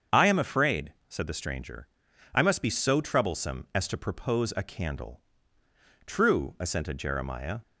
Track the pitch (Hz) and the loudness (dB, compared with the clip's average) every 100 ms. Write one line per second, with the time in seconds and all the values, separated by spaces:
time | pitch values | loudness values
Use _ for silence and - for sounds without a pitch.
0 | _ 120 185 190 135 135 147 87 71 _ | _ 6 6 4 0 2 2 0 -6 _
1 | _ - 78 78 - 65 64 58 57 _ | _ -8 -6 -6 -6 -6 -8 -14 -16 _
2 | _ _ - 120 180 180 117 - - 139 | _ _ -2 2 2 2 -2 0 2 2
3 | 147 143 101 76 - 65 - 95 - - | 4 2 2 -2 -4 -6 -2 -2 -2 -4
4 | - - - 120 117 - - - 82 67 | -4 -4 0 0 0 -4 -8 -6 -4 -4
5 | 57 60 _ _ _ _ _ _ _ _ | -10 -14 _ _ _ _ _ _ _ _
6 | - - 226 120 67 - 90 92 76 69 | -10 2 4 4 0 -6 -4 -2 -4 -4
7 | 73 69 67 62 69 113 - _ | -2 -2 -4 -6 -6 -8 -10 _